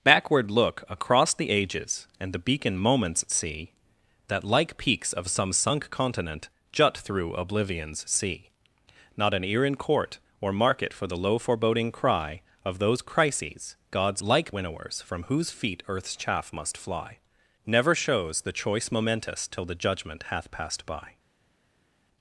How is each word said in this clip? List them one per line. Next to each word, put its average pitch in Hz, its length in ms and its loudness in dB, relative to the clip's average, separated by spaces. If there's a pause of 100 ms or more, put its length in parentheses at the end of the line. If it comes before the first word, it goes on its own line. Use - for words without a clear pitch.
Backward 135 460 8
look 104 400 4
across 127 460 4
the 156 160 -2
ages 98 560 -2 (120)
and 95 140 -6
the 92 60 -4
beacon 127 360 0
moments 98 520 2
see, 78 460 -4 (560)
That, 98 140 0
like 131 340 2
peaks - 360 0
of 92 140 -4
some 95 260 0
sunk - 380 0
continent, 87 580 -4 (220)
jut 147 260 4
through 90 380 -4
Oblivion's 92 760 -4
sea; - 400 -2 (680)
Not 104 200 2
an 92 80 0
ear 104 200 0
in 139 120 0
court - 420 0 (220)
or 98 120 0
market 113 400 2
for - 140 -8
the 87 140 -4
low 101 180 2
foreboding 113 540 0
cry 82 500 0 (240)
Of 92 140 -4
those 110 240 2
Crises, - 720 -2 (160)
God's 101 320 0
like 123 340 2
winnowers, 87 520 -8
from 87 200 -6
whose 156 280 0
feet 98 360 -6
earth's 95 280 -6
chaff - 360 -4
must 82 240 -6
fly; - 440 -8 (440)
Never 123 300 4
shows 95 480 0
the 92 160 -4
choice 110 320 -2
momentous 113 560 -2
till 92 200 -6
the 87 100 -6
judgment 87 480 -2
hath - 260 -6
passed - 380 -8
by. 78 260 -10 (1080)